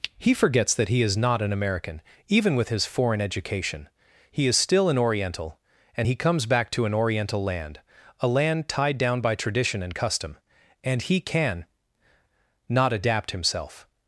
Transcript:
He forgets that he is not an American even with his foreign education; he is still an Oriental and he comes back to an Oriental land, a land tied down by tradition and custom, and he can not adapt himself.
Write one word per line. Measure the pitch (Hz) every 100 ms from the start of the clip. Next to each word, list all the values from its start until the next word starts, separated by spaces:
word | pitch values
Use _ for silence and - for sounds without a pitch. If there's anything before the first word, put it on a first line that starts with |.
| - -
He | 233
forgets | 254 190 120 104
that | - 101
he | 123
is | 110
not | 101 123 117
an | 104
American | 101 101 90 - 78 - - -
even | 208 208
with | 127 113
his | 110
foreign | - - 123 107
education; | 101 - - 98 - 76 76 _ _ _ _
he | - 135
is | -
still | - 185 190
an | 131
Oriental | 120 107 95 - 80 - _ _ _
and | -
he | 113
comes | 127 165 170 113
back | 123 113
to | -
an | 110
Oriental | 107 113 110 104 104
land, | 98 90 76 76 _ - - _
a | 127
land | 127 156 160 156
tied | - 143 135
down | 123 123
by | 117
tradition | 110 113 107 127 104
and | 90
custom, | - 110 - 78 76 _ _ _ _
and | 131 127
he | - 185
can | - 165 143 85 - _ _ _ _ _ _ _ _ _ -
not | 123 131
adapt | 113 117 110 -
himself. | 92 85 90 71 - - _